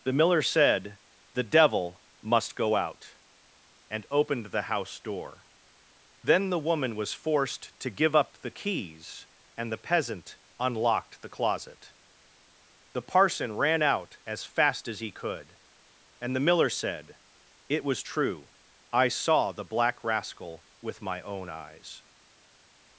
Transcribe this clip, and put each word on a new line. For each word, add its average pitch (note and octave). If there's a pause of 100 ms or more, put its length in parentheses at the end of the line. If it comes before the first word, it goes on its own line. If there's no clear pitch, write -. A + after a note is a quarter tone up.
The B2+
miller D#3+
said: G#2+ (360)
'The B2
Devil A2 (220)
must A2
go A2
out,' F2 (720)
and G#2+
opened C#3+
the G#2
house G2+
door; F2+ (800)
then F#3
the D#3+
woman D3
was G#2
forced -
to G#2+
give D3+
up -
the B2
keys, F#2 (320)
and A#2
the -
peasant A#2+ (200)
unlocked A#2
the A2
closet. - (1000)
The A#2+
parson D#3
ran D#3
out A#2
as A2
fast -
as G#2+
he A2
could, F2+ (600)
and B2+
the C3+
miller E3
said: D#2+ (500)
'It C#3
was C3+
true; G2 (420)
I B2+
saw B2
the F2+
black A#2
rascal F#2+ (160)
with A2+
my F#2
own F#2
eyes. D#2+ (960)